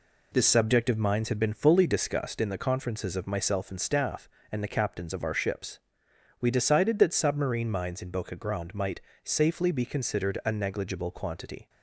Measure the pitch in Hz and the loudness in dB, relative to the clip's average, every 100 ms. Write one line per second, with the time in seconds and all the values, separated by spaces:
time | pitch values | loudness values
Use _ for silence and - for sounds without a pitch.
0 | _ _ _ 127 - 120 110 123 120 110 | _ _ _ 2 4 4 6 4 4 2
1 | 104 107 110 107 107 107 147 180 185 101 | 2 2 0 0 0 4 6 6 4 2
2 | - - - - 107 95 - 131 - 107 | 0 -4 -4 -4 -2 -2 -2 -2 -2 -4
3 | 95 95 92 98 - 98 - 90 - 143 | -4 -4 -2 -2 0 -2 -2 -8 -2 0
4 | 127 - - _ _ 107 104 - 104 - | 0 -6 -14 _ _ -6 -2 0 -2 -4
5 | 85 90 80 80 110 - - - _ _ | -8 -4 -2 -2 -2 -4 -10 -16 _ _
6 | _ _ _ _ 123 123 - 151 190 208 | _ _ _ _ 0 2 4 4 4 4
7 | 185 - 147 143 139 117 117 98 90 87 | 4 4 0 2 0 0 0 0 -2 -4
8 | 92 92 90 90 104 98 85 101 98 90 | -4 -4 -4 -6 -4 -4 -6 -4 -4 -4
9 | - _ - - 156 - 180 139 123 139 | -12 _ -6 2 2 2 -2 0 -2 -2
10 | 123 104 98 98 113 107 98 101 98 90 | -2 -2 -2 -2 -2 -2 -2 -2 -4 -4
11 | 87 - 90 82 - - - _ | -6 -4 -6 -6 -10 -12 -14 _